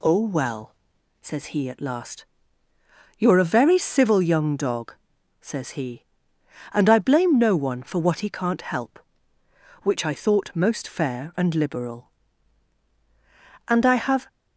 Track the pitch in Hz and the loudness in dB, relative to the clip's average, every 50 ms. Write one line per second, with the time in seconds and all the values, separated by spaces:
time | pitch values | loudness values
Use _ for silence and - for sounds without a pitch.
0 | - 160 165 202 226 214 190 160 135 120 113 107 110 _ _ _ _ _ _ _ | 2 2 2 2 0 -2 -2 -2 -2 -2 -4 -8 -12 _ _ _ _ _ _ _
1 | _ _ _ _ _ - 156 147 - - - 151 135 127 123 _ 147 135 123 120 | _ _ _ _ _ -10 -10 -10 -10 -8 -6 -6 -6 -6 -8 _ -8 -8 -6 -8
2 | 110 - - - - _ _ _ _ _ _ _ _ _ _ _ _ _ _ _ | -10 -14 -18 -20 -20 _ _ _ _ _ _ _ _ _ _ _ _ _ _ _
3 | - _ _ _ 214 233 180 185 185 165 214 226 269 311 370 359 - - - - | -20 _ _ _ 4 4 6 6 4 4 2 4 4 4 2 2 0 -2 0 2
4 | 262 208 220 190 180 165 170 156 151 151 147 139 151 127 120 117 117 - - _ | 2 4 4 2 2 2 0 0 0 -2 -2 -2 -2 -4 -4 -6 -8 -12 -20 _
5 | _ _ _ _ _ _ _ _ _ - - 135 127 - - 147 131 127 120 120 | _ _ _ _ _ _ _ _ _ -12 -10 -10 -10 -10 -10 -8 -8 -8 -10 -14
6 | _ _ _ _ _ _ _ _ _ _ _ - - - - 208 196 202 220 220 | _ _ _ _ _ _ _ _ _ _ _ -20 -20 -4 0 2 6 6 6 4
7 | 180 - 269 330 370 359 302 240 240 220 196 156 139 135 123 123 131 - - 180 | 6 4 4 4 4 4 4 4 4 4 2 2 0 -2 -4 -6 -8 -6 -6 0
8 | 156 175 165 - 202 202 - - 185 180 185 - - - 170 131 120 - _ - | 0 0 0 0 -6 -8 -6 -4 -4 -4 -4 -6 -8 -8 -8 -8 -8 -10 _ -20
9 | _ _ _ _ _ _ _ _ _ _ _ _ _ - - - _ 196 202 - | _ _ _ _ _ _ _ _ _ _ _ _ _ -20 -20 -4 _ -2 -2 -2
10 | - 156 139 - - 214 208 208 - - - 165 170 220 226 - - - - - | -4 -4 -6 -2 0 2 2 2 0 -2 -2 0 0 0 0 -2 -10 -12 -4 -4
11 | 165 135 123 123 139 170 _ - 180 180 160 160 151 143 - 123 123 120 117 120 | -4 -2 -2 -6 -10 -8 _ -2 -2 0 0 0 -2 -2 -4 -8 -8 -8 -10 -12
12 | - _ _ _ _ _ _ _ _ _ _ _ _ _ _ _ _ _ _ _ | -16 _ _ _ _ _ _ _ _ _ _ _ _ _ _ _ _ _ _ _
13 | _ _ _ _ _ _ _ _ - - - - _ - 240 233 233 254 254 233 | _ _ _ _ _ _ _ _ -20 -20 -20 -20 _ 0 2 4 4 4 2 2
14 | - - 269 254 - - _ _ _ _ _ | 0 0 -2 -2 -2 -8 _ _ _ _ _